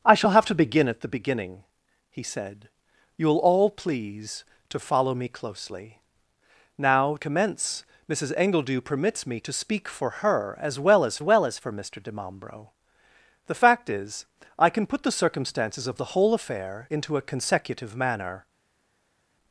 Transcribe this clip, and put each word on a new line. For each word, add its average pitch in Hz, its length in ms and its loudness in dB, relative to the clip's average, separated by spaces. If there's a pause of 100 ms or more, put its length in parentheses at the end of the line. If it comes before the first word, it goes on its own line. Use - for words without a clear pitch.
"I 220 120 10
shall 214 160 2
have 214 160 8
to 208 80 -2
begin 151 320 4
at 117 140 -4
the - 60 -10
beginning," 104 560 -6 (460)
he 127 140 -12
said. 104 460 -10 (480)
"You'll 156 200 4
all 185 320 4
please 107 720 -6 (260)
to 131 100 -6
follow 131 340 2
me 123 140 -4
closely. 107 760 -14 (760)
Now, 139 420 2
commence 160 680 -2 (240)
Missus 147 240 -4
Engledew 147 500 2
permits 147 440 -2
me 120 140 -6
to - 120 -10
speak - 360 -4
for 127 220 -4 (100)
her 123 380 0
as 139 220 -6
well 180 240 6
as 110 180 -2
well 190 220 4
as 117 140 -4
for 117 160 -8
Mister 101 260 -10
Dimambro. 104 680 -14 (800)
The 165 80 -4
fact 240 340 4
is, 101 360 -8 (320)
I 165 120 6
can 208 180 0
put - 160 -6
the 269 80 2
circumstances 127 760 -2
of 123 100 -6
the 123 160 -8
whole 202 200 4
affair 104 580 -6
into 151 260 -2
a 135 60 -2
consecutive 127 720 -4
manner. 101 480 -4 (1040)